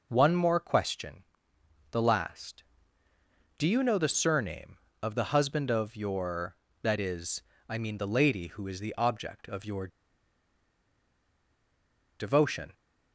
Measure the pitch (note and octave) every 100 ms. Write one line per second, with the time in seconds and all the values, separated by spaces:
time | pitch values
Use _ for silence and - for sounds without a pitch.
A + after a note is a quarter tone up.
0 | _ A#2+ D3 F3 E3+ E3+ - A2+ - -
1 | D2 F#2+ _ _ _ _ _ _ _ A#2
2 | A#2 G#2 E2+ - - - _ _ _ _
3 | _ _ _ _ _ _ D#3 A#3+ B3+ G3+
4 | D#3 - E3 D#3 F#2+ D#2 - - _ _
5 | A2 G#2+ A2 D3 C#3+ D3+ C3+ A2+ G#2+ G#2+
6 | G2+ F#2+ F2+ E2+ F2 _ _ _ A2+ G#2+
7 | F#2+ F2 E2+ - _ _ - A2+ A2+ G#2
8 | G2+ A2+ D3 A2 E2+ - G2 F#2+ G#2+ -
9 | A#2 A2+ - - - G2 G2+ G2+ F#2 _
10 | _ _ _ _ _ _ _ _ _ _
11 | _ _ _ _ _ _ _ _ _ _
12 | _ _ G2+ C#3 D3 - D2 - _ _
13 | _